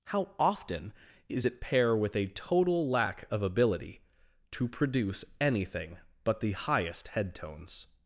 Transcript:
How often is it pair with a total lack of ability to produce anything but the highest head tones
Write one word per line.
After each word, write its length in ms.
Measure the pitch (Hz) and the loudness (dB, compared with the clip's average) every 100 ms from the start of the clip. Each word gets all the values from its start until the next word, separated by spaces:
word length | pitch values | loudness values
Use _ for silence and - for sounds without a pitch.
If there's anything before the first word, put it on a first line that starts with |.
How 300 | - 202 190 - | -2 -4 -4 0
often 560 | 165 202 - 80 107 - - - - | 0 0 -6 -6 -6 -16 -20 -20 -6
is 180 | 123 | 0
it 160 | 120 - | 0 -2
pair 340 | - 135 120 | 0 4 4
with 200 | 110 107 | 4 2
a 120 | 107 98 | 0 -2
total 640 | - - 180 180 175 147 | -6 2 4 4 2 2
lack 420 | 123 104 - - | 0 0 -4 -4
of 120 | 107 | -2
ability 600 | 98 98 120 85 - - _ _ - _ _ | 0 4 4 4 -4 -16 _ _ -20 _ _
to 160 | - 120 | -4 -4
produce 680 | - 143 127 101 101 - - | 0 0 2 0 -2 -8 -2
anything 580 | 143 113 92 87 80 85 - _ | 2 2 0 -6 -8 -14 -20 _
but 160 | - - | -2 0
the 120 | 110 | 0
highest 560 | 95 - 139 85 - - | -2 0 0 0 -6 -6
head 260 | 113 98 | -4 -4
tones 540 | - 78 76 80 - - _ | -6 -12 -12 -12 -12 -14 _